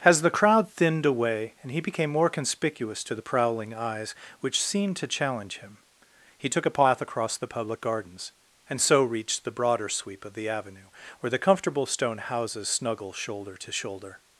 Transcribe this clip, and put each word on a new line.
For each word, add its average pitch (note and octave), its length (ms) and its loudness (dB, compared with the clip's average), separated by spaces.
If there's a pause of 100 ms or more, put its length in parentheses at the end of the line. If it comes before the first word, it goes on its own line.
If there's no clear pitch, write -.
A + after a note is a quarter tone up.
As E3 200 8
the E3+ 80 6
crowd G#3+ 360 6
thinned D#3+ 380 0
away A#2 560 0
and C3 100 -10
he D3+ 80 -2
became E3 300 -2
more D#3 200 2
conspicuous C3 720 -4
to - 100 -8
the A2 80 -6
prowling A2+ 540 0
eyes A2 400 -6 (240)
which C3+ 200 -2
seemed G3+ 380 0
to - 80 -4
challenge B2 540 -4
him, G#2+ 180 -20 (580)
he - 140 -6
took - 160 0
a E3 60 2
path C3 320 4
across - 340 -4
the - 80 -6
Public A2+ 380 -6
Gardens, G2+ 500 -6 (380)
and C3 100 -4
so C#3 240 6
reached A2+ 400 -4
the B2 60 -4
broader A#2 400 0
sweep - 340 -8
of G#2 80 -14
the A2 160 -6
avenue G2 400 -8 (320)
where B2+ 80 -4
the B2+ 100 0
comfortable E3+ 460 2
stone A#2+ 320 -2
houses A2+ 540 -6
snuggle G#2+ 420 -4
shoulder G2+ 460 -10
to - 120 -14
shoulder. G2 500 -8 (200)